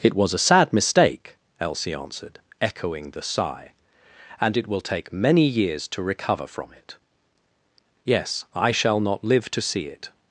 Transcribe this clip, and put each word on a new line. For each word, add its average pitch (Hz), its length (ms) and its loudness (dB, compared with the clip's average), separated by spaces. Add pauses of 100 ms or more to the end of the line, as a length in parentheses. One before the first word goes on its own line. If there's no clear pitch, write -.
"It 107 120 6
was 95 200 2
a 87 60 -2
sad 180 320 6
mistake," - 640 2 (240)
Elsie 82 340 -4
answered; 76 460 -12 (200)
echoing 78 520 -4
the 76 100 -10
sigh, 71 500 -4 (680)
"and 110 160 0
it 117 120 0
will 101 140 -2
take - 300 -6
many 147 360 4
years 98 420 0
to - 120 -6
recover 90 460 -2
from - 260 -10
it." - 240 -20 (1080)
"Yes, - 400 -2 (100)
I 120 160 2
shall 110 280 2
not 101 240 -2
live 117 280 2
to 117 100 -4
see 85 260 -6
it." - 220 -16 (220)